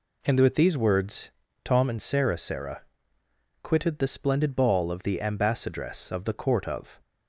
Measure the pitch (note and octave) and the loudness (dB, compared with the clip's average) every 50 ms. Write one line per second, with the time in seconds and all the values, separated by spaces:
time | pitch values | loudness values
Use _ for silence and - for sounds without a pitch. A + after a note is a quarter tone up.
0 | _ _ _ _ _ - C3 C3 C3 B2+ - - D#3+ F#3+ E3+ C3 A2+ G#2+ G2 G2 | _ _ _ _ _ 0 4 6 4 4 6 4 2 4 4 2 4 4 4 4
1 | F#2+ G2 - - - - _ _ _ _ _ _ _ - B2+ B2+ C3 C3+ A2+ A2 | 2 -2 -8 -12 -14 -16 _ _ _ _ _ _ _ 0 2 2 2 0 -2 -4
2 | - - - C#3 C#3 A2+ F2 - - - D#2 C2+ C#2 C#2 C#2 - - _ _ _ | -4 -2 0 0 2 0 0 -2 -4 -6 -6 -6 -6 -8 -10 -12 -14 _ _ _
3 | _ _ _ _ _ _ _ _ _ _ _ _ - - D#3+ D#3 - E3+ D3+ - | _ _ _ _ _ _ _ _ _ _ _ _ -4 0 0 0 0 -2 -2 -2
4 | C#3 C3 - - - C#3 C3+ C#3 D3+ D3 B2+ - C3 A#2 G2+ F#2 E2+ E2+ F2 F#2 | -2 -2 -2 -2 0 0 0 2 0 0 0 0 2 2 2 2 0 -2 -4 -4
5 | - G2 G2 - G#2 G#2+ G#2 G2 G#2 G#2+ A#2 - - - E2+ D2 C2 A#1+ - - | -2 -2 -2 -2 -2 -4 -2 0 0 0 0 -2 -4 -6 -6 -6 -8 -8 -10 -12
6 | - - G2 F2+ F#2+ - G#2 - - C3+ B2 G2+ - - C#2+ A1+ - - - _ | -10 -8 -8 -6 -4 -6 -6 -4 -2 0 0 0 -2 -4 -6 -6 -8 -14 -20 _
7 | _ _ _ _ _ | _ _ _ _ _